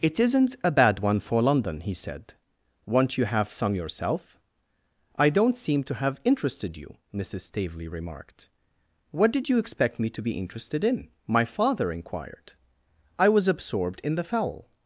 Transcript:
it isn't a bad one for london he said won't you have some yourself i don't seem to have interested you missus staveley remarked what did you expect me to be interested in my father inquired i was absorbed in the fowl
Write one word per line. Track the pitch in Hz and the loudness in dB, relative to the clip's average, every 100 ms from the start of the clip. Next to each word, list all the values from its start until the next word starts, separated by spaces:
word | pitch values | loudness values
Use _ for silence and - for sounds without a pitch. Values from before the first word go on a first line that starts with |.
it | 160 156 | 0 2
isn't | 240 269 262 - | 4 4 4 2
a | 180 | 0
bad | 139 117 98 | 6 4 4
one | 101 101 | 2 0
for | - 113 | 2 2
london | 120 143 101 78 | 4 2 0 -4
he | 92 | -6
said | 90 - 73 - - _ _ _ _ | -4 -6 -8 -14 -20 _ _ _ _
won't | - 123 131 - | -2 0 2 0
you | |
have | 107 110 104 | 0 0 -2
some | - 107 | -2 -2
yourself | 98 80 - 90 165 - _ _ _ _ _ _ _ _ | -2 -4 -6 -4 -4 -8 _ _ _ _ _ _ _ _
i | - 147 | 2 2
don't | 160 233 240 | 4 2 2
seem | - 143 | 0 0
to | 135 | 0
have | 117 135 139 | -2 -2 0
interested | 233 269 135 - 92 80 | 0 2 0 -2 -6 -8
you | 71 - _ | -16 -18 _
missus | 101 95 95 | -6 -6 -6
staveley | - 107 90 82 82 | -4 -4 -4 -6 -8
remarked | 82 85 71 - _ - _ _ _ _ _ _ | -8 -8 -10 -16 _ -20 _ _ _ _ _ _
what | 147 220 | 0 2
did | 269 247 | 2 0
you | 247 | 0
expect | 220 - 120 - | 0 0 -2 0
me | 113 | -4
to | - | -2
be | 113 80 | -4 -4
interested | 92 113 - 151 | -6 -8 -6 -2
in | 214 262 - _ | 0 -2 -6 _
my | - 117 | 0 0
father | 117 - 247 240 95 | 0 0 0 0 -2
inquired | 82 - 87 73 - - _ _ _ _ _ _ - | -4 -8 -10 -10 -16 -20 _ _ _ _ _ _ 2
i | 196 | 4
was | 214 190 | 6 4
absorbed | 175 - 104 90 92 | 0 -2 -2 -2 -4
in | - | -4
the | 160 | -4
fowl | 170 - 143 - - _ | -2 -2 -2 -6 -18 _